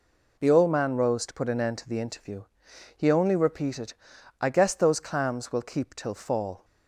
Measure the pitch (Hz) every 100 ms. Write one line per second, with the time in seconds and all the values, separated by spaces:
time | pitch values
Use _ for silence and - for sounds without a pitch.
0 | _ _ _ _ 143 151 175 151 139 127
1 | 123 120 - - 123 120 117 117 - 113
2 | 117 - - 101 98 _ _ - - _
3 | 151 156 190 185 160 - 143 131 113 -
4 | - - - _ 131 151 190 - 165 156
5 | - 151 135 123 - 120 - 147 127 -
6 | 120 101 - 117 98 92 _ _